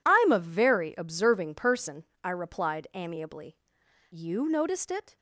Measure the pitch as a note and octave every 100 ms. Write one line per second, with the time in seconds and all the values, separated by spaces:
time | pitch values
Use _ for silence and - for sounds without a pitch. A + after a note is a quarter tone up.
0 | D#4 G#4 G#4+ G#3+ E3+ E3 B3 G#3+ D#3+ -
1 | E3 E3 A3+ G#3 D#3+ D3+ B3 B3 - D3
2 | - _ F#3 F3+ E3+ - E3 D#3 D3+ F#3+
3 | E3+ E3 D#3 D#3+ D#3 _ _ _ _ _
4 | _ E3 E3 G3 D4+ D#4 E4 F#4 - F#4
5 | _ _